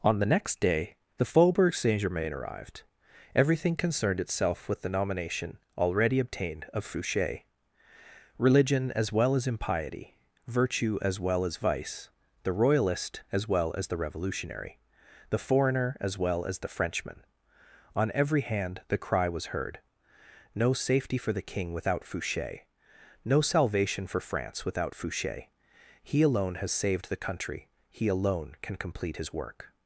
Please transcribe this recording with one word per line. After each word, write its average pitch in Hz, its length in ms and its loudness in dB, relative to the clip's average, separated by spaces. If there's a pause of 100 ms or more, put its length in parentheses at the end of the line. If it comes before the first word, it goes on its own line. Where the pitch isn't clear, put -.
On 110 140 4
the 101 80 4
next 147 340 0
day, 87 360 2 (240)
the 123 60 4
Faubourg 175 500 6
Saint 107 260 2
Germain 82 320 -2
arrived; 57 480 -10 (540)
everything 160 400 4
concerned 110 440 0
itself - 480 -2
with - 140 -2
the - 80 -4
nomination, 95 720 -4 (180)
already 104 400 4
obtained, 85 560 -4
of 107 100 -2
Fouché: - 600 -2 (960)
religion 131 540 6
as 107 180 0
well 120 240 4
as 127 100 0
impiety, 92 720 -4 (300)
virtue 117 560 2
as 95 160 0
well 92 260 2
as 85 120 -4
vice, 76 520 -4 (320)
the - 100 0
Royalist 107 720 2 (100)
as 101 160 0
well 87 300 2
as 92 120 -4
the 87 80 -2
Revolutionary, 82 800 -6 (500)
the - 80 0
foreigner 131 640 2
as 95 160 -2
well 90 280 0
as 92 120 -4
the - 160 -8
Frenchman; - 500 -6 (720)
on 107 200 2
every 147 260 2
hand 98 460 -4
the 104 100 0
cry 90 320 0
was 82 240 -6
heard: - 280 -6 (760)
"No 120 180 2
safety 131 460 0
for - 120 -2
the 101 140 -4
King 87 280 -4
without 85 320 -2
Fouché; 69 560 -6 (640)
no 139 160 4
salvation 101 680 2
for - 140 -2
France - 420 -8
without 87 300 -4
Fouché: - 540 -6 (540)
he 143 200 0
alone 101 420 2
has 92 80 -4
saved 95 380 -2
the - 160 -6
country, - 420 -8 (220)
he - 180 -2
alone 95 540 0
can - 160 -8
complete 85 400 -8
his - 180 -8
work." 67 400 -10 (120)